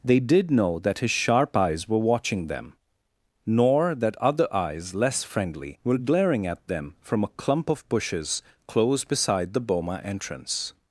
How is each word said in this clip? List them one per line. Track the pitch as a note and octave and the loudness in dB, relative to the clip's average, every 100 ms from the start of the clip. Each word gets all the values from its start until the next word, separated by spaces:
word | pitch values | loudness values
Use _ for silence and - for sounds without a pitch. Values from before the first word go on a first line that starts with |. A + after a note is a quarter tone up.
They | B2+ B2+ | 4 4
did | B2 F3 F3+ | 6 2 4
know | B2+ F#2 E2 | 2 2 2
that | G2+ F#2+ | -2 0
his | A#2 | -2
sharp | - - A#2+ C#3+ | 0 2 2 2
eyes | G#2+ F2+ D#2+ F2+ | 2 2 0 0
were | A2 | 0
watching | A2+ A#2 - G2 D#2 | 2 0 0 -4 -4
them, | C2+ A#1 _ _ _ _ _ _ _ | -8 -10 _ _ _ _ _ _ _
nor | - A2+ B2 C#3 F3 | 0 4 6 4 2
that | C#3 A2+ - | 0 -2 2
other | C3 D3 - | 0 2 0
eyes | G2+ E2 D#2 F2+ | 0 -2 -4 -6
less | F#2 B2+ - | -2 0 0
friendly | - A2 F#2 D2+ C#2+ - | -4 -4 -4 -6 -12 -6
were | B2 B2+ | -2 0
glaring | B2+ E3+ F#3+ B2 F#2 | 2 2 2 0 -2
at | E2+ - | -6 -6
them | E2+ C#2+ - | -6 -6 -14
from | - A2+ | -4 -2
a | G#2 - | -2 -4
clump | - D3 D#3+ | -2 0 0
of | D3+ _ | -4 _
bushes | A2+ - F2+ D2+ - _ _ - | -2 -2 -6 -4 -8 _ _ -2
close | A#2 A2+ C3+ | 2 2 2
beside | - C#3+ - F#2+ F2+ | -2 -2 0 0 0
the | A#2 | -4
boma | A#2 F2+ E2+ F2+ | -2 -2 -2 -6
entrance. | G2 G2+ - C2 - - - _ _ | -6 -8 -8 -12 -8 -8 -8 _ _